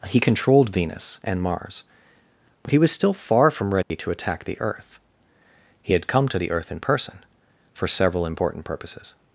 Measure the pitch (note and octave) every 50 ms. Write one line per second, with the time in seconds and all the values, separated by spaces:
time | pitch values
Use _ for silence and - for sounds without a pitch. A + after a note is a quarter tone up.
0 | - - - B2 - C#3 A2+ - - C3 C3+ C#3 C3 G2+ F#2 F#2 E2+ D#2+ - -
1 | - - - - - F#2+ F#2+ F2+ F2+ F2+ F2 - - F#2+ - - - _ _ _
2 | _ _ _ _ _ _ _ _ _ _ _ _ _ - C#3+ D3 E3 D#3 - -
3 | - G3 F#3+ - - - A2 A#2 C#3 D#3 - - G#2+ G2 G2 F#2+ F2+ _ E2 -
4 | - - F2 - - - E2+ - - - - - - G#2+ - - - _ - -
5 | _ _ _ _ _ _ _ _ _ _ _ _ _ _ _ _ _ - F#2 E2+
6 | - - - C3 C#3 B2 - F#2 F2+ E2 E2 E2+ E2 - E2+ - - - C#3+ C3
7 | - - - - _ _ _ _ _ _ _ _ _ _ _ - F#2+ F2 - -
8 | F#2+ F2+ F2 F2+ E2+ E2 E2 - F#2 E2+ - D#2 D#2 - D#2 - - - - -
9 | - - - _ _ _